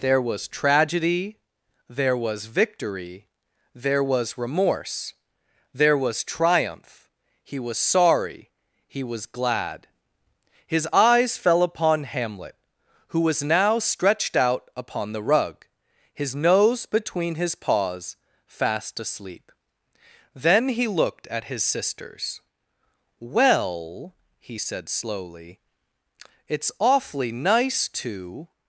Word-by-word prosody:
There 130 0 +3
was 115 -5 -4
Tragedy, 170 +7 +1 0.5
there 130 0 0
was 110 -3 -4
Victory, 100 - -3 0.5
there 140 +3 0
was 130 -4 -1
Remorse, 140 +11 -2 0.6
there 150 +2 +5
was 130 -5 -1
Triumph. 170 +1 -1 0.3
He 140 - -8
was 120 -2 -5
sorry, 180 -2 +3 0.4
he 135 - -7
was 115 -3 -7
glad. 125 0 -3 0.8
His 160 0 0
eyes 240 +1 +5
fell 175 0 +4
upon 160 -3 +1
Hamlet, 115 -8 -6 0.5
who 165 - 0
was 160 -3 +1
now 190 +9 +4
stretched 215 -1 +1
out 125 0 +1
upon 120 -4 -7
the 110 - -5
rug, - - 0 0.4
his 140 -3 -5
nose 195 - +4
between 175 -6 -2
his 175 +1 -1
paws, 90 - -2 0.3
fast 110 +1 -3
asleep. 100 -4 -9 0.8
Then 190 - +4
he 245 -1 0
looked 195 -7 -1
at - - -5
his - - -3
sisters. - - -3 0.8
"Well," 120 - +1 0.2
he 115 - -12
said 105 - -6
slowly, 90 -5 -6 0.9
"it's 150 0 -2
awfully 205 - +1
nice 230 - +2
to 100 - -8
140 Hz, 110 wpm, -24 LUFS, 115-175 Hz, 0.9 s, there